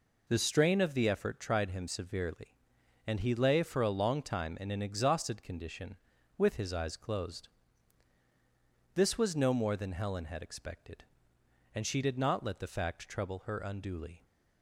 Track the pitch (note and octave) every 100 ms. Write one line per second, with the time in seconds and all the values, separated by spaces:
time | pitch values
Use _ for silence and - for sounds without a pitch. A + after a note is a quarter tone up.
0 | _ _ _ A#2 - - D#3 F#3+ F3+ C3
1 | A2 G2 G#2+ - - A2 G2+ F#2 F2 -
2 | F2+ F#2+ F2 - - _ _ _ _ _
3 | - G#2+ A#2 A#2 C3 D#3 D#3+ C#3+ A2 G2
4 | G#2+ D3 - G2+ D#2+ E2+ G2 G2+ G2+ G#2
5 | C3 D#3+ - A2 - F2 D#2+ - F2+ F#2+
6 | _ _ _ - G3+ - F#2+ F2+ E2 -
7 | - G#2 E2+ E2+ - _ _ _ _ _
8 | _ _ _ _ _ _ _ _ _ -
9 | G3 - A3+ D#3 C3 B2+ G#2+ G2+ G2 F2+
10 | G#2 F#2 D#2+ E2 E2+ - E2+ E2 - -
11 | - _ _ _ _ _ _ A2 A2 C#3
12 | C3+ B2+ C3+ F3+ A#2 F#2 - - E2+ -
13 | - - F#2 F#2 - G#2 G2+ G2+ G2 F2
14 | E2 F2 _ _ _ _